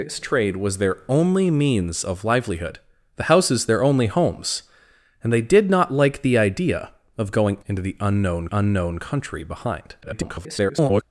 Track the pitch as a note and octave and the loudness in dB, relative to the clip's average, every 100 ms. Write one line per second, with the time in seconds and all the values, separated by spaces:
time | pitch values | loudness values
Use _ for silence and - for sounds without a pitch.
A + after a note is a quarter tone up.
0 | D3+ - - C#3 G#2 F#2 G2+ F#2+ G2 F#2 | -12 -12 -2 0 0 -2 -4 0 -2 -2
1 | - C#3 F3+ F#3+ F#3 D3 C#3+ A2+ F2 E2 | 0 2 2 2 2 2 2 2 0 -4
2 | - F2+ G#2+ B2 A2+ E2 E2 - _ _ | -6 -4 0 0 0 -6 -6 -10 _ _
3 | _ - - E3+ F3+ A#2+ - A2 C#3 C3+ | _ -8 4 4 4 0 2 2 4 4
4 | A2+ E3+ D3 - - - _ _ _ _ | 2 2 0 -2 -8 -8 _ _ _ _
5 | _ _ A#2 A#2 A#2 G3+ G3 F#3 E3+ C3+ | _ _ 0 0 4 4 4 2 2 2
6 | C#3+ - C3 A#2+ G#2 F#2+ F3 E2+ - _ | 2 2 2 4 2 0 -2 -4 -8 _
7 | _ - G#2 A2 G#2 G2+ - G2 F#2 - | _ -8 -2 0 0 -2 -6 -6 -4 -4
8 | G2+ G2+ G2 E2+ E2+ G#2 G2+ G2 F2 E2+ | -2 0 0 -2 -2 0 0 0 -2 -6
9 | - C#3+ - D#2 D#2+ D2+ A#2+ E2 - - | -6 -6 -6 -12 -12 -8 -8 -8 -12 -20
10 | - - - - F2+ - G2 - C#3 G2 | -14 -10 -8 -8 -12 -2 0 2 2 2
11 | - | 0